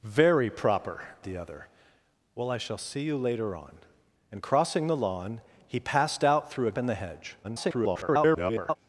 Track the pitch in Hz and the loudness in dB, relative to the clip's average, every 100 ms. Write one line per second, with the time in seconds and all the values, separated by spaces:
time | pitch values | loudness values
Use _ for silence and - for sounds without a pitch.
0 | 110 107 165 160 117 - 120 98 - 85 | 0 4 6 6 2 2 2 2 -2 -10
1 | - - 98 92 85 73 - _ _ _ | -14 -14 -10 -8 -10 -14 -18 _ _ _
2 | _ _ _ - 123 120 - 107 - 143 | _ _ _ -8 -4 -4 -6 -8 -8 -6
3 | 156 147 123 120 107 85 71 - - _ | -4 -2 0 0 -2 -6 -12 -20 -20 _
4 | _ _ _ 101 - 139 165 180 156 156 | _ _ _ -14 2 2 4 0 0 0
5 | 104 92 95 113 - - _ 123 - 143 | 0 -2 -8 -10 -14 -20 _ -6 0 2
6 | 151 - 143 147 - - 113 98 123 98 | 2 2 4 4 0 -2 -2 0 -2 -4
7 | 90 76 - - - 117 - 123 104 87 | -6 -10 -16 -14 -10 -4 -2 0 0 0
8 | - 147 156 160 - 110 - 156 | 2 4 4 4 0 -2 -2 -4